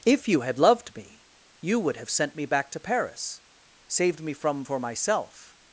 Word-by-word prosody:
"If 250 +3 +5
you 190 - +4
had 130 +1 -3
loved 235 - +5
me - - -18 0.3
you 205 +8 +1
would 230 - -1
have - - -10
sent 150 -2 +1
me 150 -2 -5
back 140 -1 0
to 160 - -8
Paris 245 +6 -3 0.4
saved 180 -3 +1
me 155 -1 -6
from 145 -1 -3
for 135 +1 -4
myself. 120 -2 -3
155 Hz, 190 wpm, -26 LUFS, 140-190 Hz, 0.4 s, If